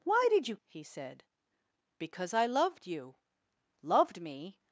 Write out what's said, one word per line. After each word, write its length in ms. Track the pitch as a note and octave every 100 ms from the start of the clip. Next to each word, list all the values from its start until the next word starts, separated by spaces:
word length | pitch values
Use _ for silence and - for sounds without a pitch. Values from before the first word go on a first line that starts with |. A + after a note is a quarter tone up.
"Why 240 | E4+ A4 B4
did 180 | G#4+ A#3
you?" 80 | G3+ _
he 180 | E3
said. 400 | D3+ - C3+ C3+ _ _ _ _ _ _ _ _
"Because 360 | D#3+ - F3+
I 120 | A3+ A#3
loved 400 | C4 F4+ E4 F3+
you." 300 | D#3+ B2+ _ _ _ _ _ _ _
"Loved 380 | C#3+ A3 - G3
me?" 400 | E3 C3+ F3 - _